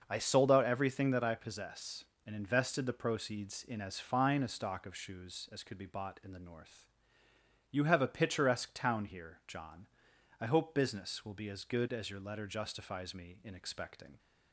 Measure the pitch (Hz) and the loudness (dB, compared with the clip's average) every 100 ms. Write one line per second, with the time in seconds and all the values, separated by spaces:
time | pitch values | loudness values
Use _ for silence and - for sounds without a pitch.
0 | - 101 - 135 135 135 120 123 139 - | -4 -4 4 6 10 8 8 4 2 2
1 | 139 127 117 113 113 104 90 - - - | 2 4 2 -2 -6 -8 -8 -10 -12 -12
2 | - _ - 107 95 123 127 - 127 120 | -16 _ -10 -8 2 2 2 -2 -2 -2
3 | 117 110 - 104 98 - - 113 98 - | -2 -2 -4 -6 -6 -10 -8 -8 -6 -8
4 | - 127 135 143 123 - 104 92 98 - | -2 4 4 4 0 -2 -4 -6 -8 -12
5 | - 92 90 - - 107 - 95 95 101 | -10 -12 -12 -12 -12 -14 -12 -12 -8 -6
6 | 98 95 98 92 87 82 80 - _ _ | -6 -8 -14 -12 -12 -16 -18 -20 _ _
7 | _ _ _ _ _ _ _ 139 147 170 | _ _ _ _ _ _ _ 0 6 6
8 | 127 - 160 - 135 123 - - 127 113 | 4 2 2 6 4 4 -2 -2 0 2
9 | 101 92 82 82 - 87 80 82 104 _ | -2 -8 -12 -16 -12 -10 -10 -14 -20 _
10 | _ _ _ - 113 160 160 139 127 101 | _ _ _ -6 4 4 4 0 2 0
11 | 92 - 107 98 107 98 - 120 120 120 | -8 -10 -10 -8 -8 -8 -2 0 0 -2
12 | 98 98 98 107 104 107 107 - - 95 | -6 -8 -8 -8 -6 -6 -6 -8 -8 -8
13 | 92 92 87 98 110 90 - - 82 - | -8 -10 -14 -16 -14 -12 -10 -8 -10 -10
14 | 69 69 _ _ _ | -20 -20 _ _ _